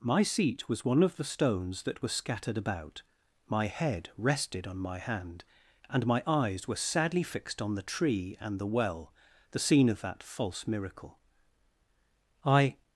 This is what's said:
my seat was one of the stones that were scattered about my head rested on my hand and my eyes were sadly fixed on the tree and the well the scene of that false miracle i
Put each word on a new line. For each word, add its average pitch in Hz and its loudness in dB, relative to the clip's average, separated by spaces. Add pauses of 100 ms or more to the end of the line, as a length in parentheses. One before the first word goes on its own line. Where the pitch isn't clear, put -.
my 135 4
seat - 0
was 113 -2
one 135 6
of 180 2
the 160 -6
stones 92 0
that - -4
were 113 -2
scattered - -4
about 98 -6 (440)
my 107 2
head 104 -2
rested 117 0
on 92 -6
my 92 -4
hand 90 -6 (480)
and 120 2
my 120 2
eyes 123 0
were 107 -2
sadly 170 0
fixed - -6
on 104 -2
the 95 -4
tree 98 -2
and 107 -4
the 101 -4
well 101 -2 (380)
the - -2
scene 139 6
of 107 0
that - -8
false - -6
miracle 101 -6 (1200)
i 139 6 (180)